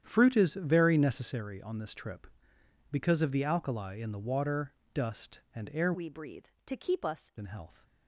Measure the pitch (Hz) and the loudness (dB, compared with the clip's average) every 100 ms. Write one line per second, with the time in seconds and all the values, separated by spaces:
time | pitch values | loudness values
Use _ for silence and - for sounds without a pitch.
0 | - - 254 233 180 190 156 165 165 160 | 0 6 6 6 4 2 4 6 6 6
1 | 143 - 123 123 104 95 107 110 107 - | 4 2 -6 -6 -6 -10 -8 -8 -8 -10
2 | 110 90 - _ _ _ _ _ _ 143 | -10 -10 -14 _ _ _ _ _ _ -2
3 | - 165 151 135 139 175 - 113 98 101 | 2 2 2 0 0 -2 -2 -4 -6 -6
4 | 113 104 110 135 143 147 143 _ _ - | -6 -6 -4 -2 0 -2 -4 _ _ -4
5 | 117 110 - - _ 117 107 151 180 180 | -4 -4 -12 -16 _ -10 -8 -2 0 0
6 | 165 151 151 82 _ _ - 262 - 370 | -6 -10 -12 -14 _ _ -10 -6 -2 0
7 | 170 160 - - 98 101 80 - _ _ | -2 -6 -12 -12 -10 -10 -14 -20 _ _